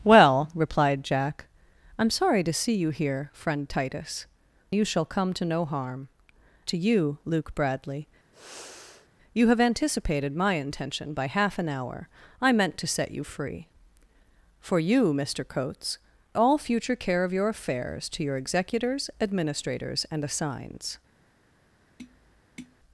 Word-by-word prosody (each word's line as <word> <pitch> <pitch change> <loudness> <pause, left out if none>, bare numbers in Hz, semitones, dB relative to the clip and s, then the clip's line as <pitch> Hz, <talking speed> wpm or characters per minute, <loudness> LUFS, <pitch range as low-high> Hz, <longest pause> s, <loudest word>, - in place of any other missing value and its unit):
"Well," 155 -10 +10
replied 145 -3 +2
Jack, 140 +1 -1 0.5
"I'm 225 - +4
sorry 355 - +4
to 165 - 0
see 235 +9 +1
you 175 -7 +1
here, 145 -1 -3
friend 145 -4 -3
Titus. 135 -2 -4 0.5
You 215 - +4
shall 180 -5 +1
come 185 +2 -1
to 180 - -3
no 165 +1 0
harm. 135 -3 -6 0.6
To 185 - -1
you, 170 -7 +2
Luke 160 -1 -2
Bradley, 140 +1 -3 1.3
you 230 +1 +6
have 240 0 +6
anticipated 225 - +1
my 195 +3 +3
intention 145 0 -5
by 135 -2 -2
half 200 +2 +1
an 170 - -2
hour; 135 +4 -7 0.3
I 260 0 +7
meant 195 -9 +3
to 170 - -5
set - - 0
you - - -7
free. - - -9 0.9
For 180 - +1
you, 205 - +4
Mister 140 0 -2
Coates, - - -5 0.4
all 250 +7 +6
future 245 -3 -1
care 180 -5 0
of 185 0 -1
your 195 +3 +2
affairs 130 - -5
to 165 - -5
your 140 -2 -2
executors, 235 - -1
administrators, 165 - -2
and 155 -2 -4
assigns. 135 - -5
165 Hz, 135 wpm, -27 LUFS, 140-210 Hz, 1.3 s, Well